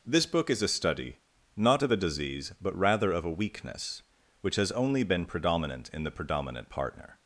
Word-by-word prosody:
This 165 0 +5
book 165 -2 +1
is 105 -4 +2
a - - +4
study, 65 -8 0 0.4
not 125 +7 +5
of 145 -4 +2
a 115 - +6
disease 75 -6 -3
but - - -3
rather 100 +1 +4
of 85 0 -1
a 85 - -2
weakness, 105 +5 -5 0.4
which - - 0
has 100 -2 +2
only 130 +1 +2
been 90 -5 +1
predominant 75 -10 -1
in 75 0 -6
the 75 - -4
predominant 65 -5 -5
partner. - - -6
90 Hz, 190 wpm, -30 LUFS, 75-115 Hz, 0.4 s, a